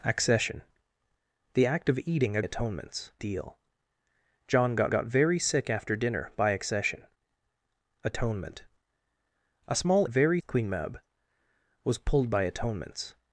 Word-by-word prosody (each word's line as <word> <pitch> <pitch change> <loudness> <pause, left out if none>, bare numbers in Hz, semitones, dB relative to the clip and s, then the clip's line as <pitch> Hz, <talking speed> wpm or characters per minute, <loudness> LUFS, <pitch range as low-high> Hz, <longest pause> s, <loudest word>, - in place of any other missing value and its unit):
Accession - - +2 0.9
The 130 - +6
act 160 +5 0
of 130 -2 +3
eating 150 -11 +1
a 105 - +3
atonements 110 -1 -5
deal: 100 -3 -7 0.9
John 125 -2 +4
got 110 - +2
got - - +1
very 145 +9 +4
sick 145 -7 +1
after 110 -1 -1
dinner 120 +1 -2
by 105 0 +3
accession. 100 +1 -1 1.0
Atonement 100 -9 -4 1.0
A - - -1
small 190 +2 +4
very: 150 +8 +4
Queen 115 -5 0
Mab 95 -1 -5 0.8
was - - 0
pulled 135 -5 +1
by 100 -2 +2
atonements. 105 +3 -5
120 Hz, 120 wpm, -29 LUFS, 105-140 Hz, 1.0 s, The